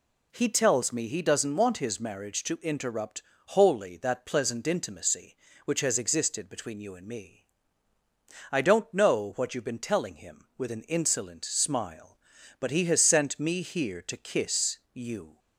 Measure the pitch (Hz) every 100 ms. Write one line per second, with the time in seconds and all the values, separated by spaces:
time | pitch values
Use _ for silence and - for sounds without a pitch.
0 | _ _ _ - 240 - 220 139 117 120
1 | 113 156 165 147 143 151 247 214 123 98
2 | 113 98 101 - - 165 165 147 127 110
3 | 107 - _ _ - 185 196 120 95 87
4 | 127 123 - 156 120 120 135 175 - 90
5 | - 92 90 _ _ - - 143 139 120
6 | 110 156 - - 90 - - 104 104 90
7 | 98 120 92 85 _ _ _ _ _ _
8 | _ _ _ - - 135 135 220 220 180
9 | 202 117 101 98 127 127 113 117 - 196
10 | 107 85 87 76 _ - 127 113 - 165
11 | 160 - 92 82 - - - 135 95 78
12 | - _ _ - - _ 127 156 170 156
13 | - 160 139 - 151 180 170 185 120 87
14 | - - - - 101 - - - _ 131
15 | 120 110 78 78 _